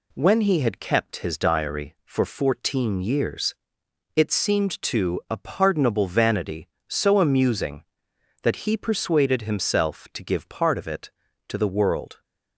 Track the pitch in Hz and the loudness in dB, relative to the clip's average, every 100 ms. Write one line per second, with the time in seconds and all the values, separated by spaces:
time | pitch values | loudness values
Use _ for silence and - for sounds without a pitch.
0 | _ - 156 226 208 170 123 - - 143 | _ 0 2 4 2 2 0 -4 -2 -2
1 | - - 90 78 92 80 76 73 73 _ | -2 -8 -6 0 0 2 0 -4 -8 _
2 | _ - 98 - 135 - - 135 120 95 | _ -2 -2 0 0 0 -4 -2 -2 -2
3 | 95 143 90 - - - _ _ _ _ | -2 -2 -4 -4 -6 -8 _ _ _ _
4 | _ - 151 - - 202 202 - - 117 | _ 0 0 0 0 0 0 -4 -4 0
5 | 92 90 _ 110 - - 190 160 131 104 | 0 -2 _ -8 -8 0 2 4 2 2
6 | 95 92 113 104 78 80 - _ _ - | 0 2 4 2 -2 -8 -12 _ _ -2
7 | 202 202 160 135 131 107 80 71 _ _ | 2 4 4 4 2 0 -4 -6 _ _
8 | _ _ _ _ 123 - - 214 - 208 | _ _ _ _ -2 0 -2 -2 -2 -4
9 | - 156 139 127 107 104 - 98 80 - | 2 2 2 0 -2 -4 0 0 0 -4
10 | - - 90 87 - - 165 107 80 78 | -16 -16 -4 -4 -4 -2 -2 -2 -4 -10
11 | - _ _ _ _ 104 104 95 98 82 | -10 _ _ _ _ -2 -2 2 0 0
12 | - - _ _ _ | -6 -20 _ _ _